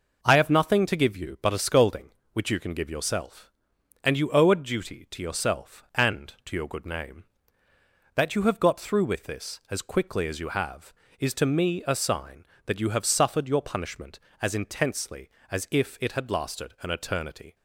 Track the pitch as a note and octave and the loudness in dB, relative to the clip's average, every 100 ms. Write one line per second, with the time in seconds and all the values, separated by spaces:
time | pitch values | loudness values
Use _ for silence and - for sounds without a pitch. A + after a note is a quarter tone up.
0 | _ _ - C#3 D3+ D3+ D#3 G3+ F#3+ E3+ | _ _ 6 6 8 4 4 2 2 2
1 | C3 G2 D#2+ C2+ G#2 G2+ - C3+ A2 - | 2 0 -10 -2 -2 0 4 6 6 2
2 | - _ _ - - G2 F#2 E2+ D2+ D2+ | -16 _ _ -4 -2 -2 -2 -6 -6 -4
3 | - G#2 B1+ - - _ _ _ _ _ | -4 -4 -6 -18 -20 _ _ _ _ _
4 | C3+ C#3 D3 D3 E3 F#3+ C3 A#2+ F2+ - | 0 0 4 6 6 4 0 -6 -6 -16
5 | - - F2 - A#2+ D2 - - _ - | -14 -8 -6 -2 -2 -2 -6 -20 _ 2
6 | A#2+ D#2 C#2+ - - F2+ D#2 D#2+ - E2 | 2 0 -12 -20 -8 -6 -6 -8 -6 -8
7 | C#2 C2 - _ _ _ _ _ _ _ | -8 -14 -20 _ _ _ _ _ _ _
8 | _ - D#3 G#3+ G#3 G#3+ F3 - - G#3 | _ -2 0 2 0 4 2 2 -2 0
9 | D#3 F#2 - C#2 - - _ G2 - - | 0 -2 -6 -10 -10 -14 _ -8 -2 -4
10 | - G2+ D#2+ D#2 D#2+ G2+ E2 C2+ - _ | -2 -4 -4 -4 -4 -4 -4 -8 -20 _
11 | _ _ C3+ - C#3 D3+ F3+ F3 - C3+ | _ _ -4 0 0 2 0 -2 -4 -2
12 | - F2+ C#2 C#2 _ _ - G2+ A2 A2 | 0 -2 -4 -20 _ _ -8 -2 0 0
13 | - - C#3 D#3 C3+ C#3+ - G2 E2+ - | 0 2 2 2 0 -2 -2 -6 -6 -10
14 | C#2 - _ _ G#2+ G#2 G2 - C#3+ - | -14 -18 _ _ -2 -2 -4 -2 -2 -2
15 | - C#2 C2 _ _ F#2+ - C#3+ C3 - | -10 -12 -16 _ _ -6 0 0 0 -4
16 | B2 - B2+ F#2 D2+ - - _ F2 E2+ | -4 -4 -4 -4 -4 -10 -12 _ -6 -6
17 | - F#2 D2+ - E2 _ | -4 -4 -4 -12 -20 _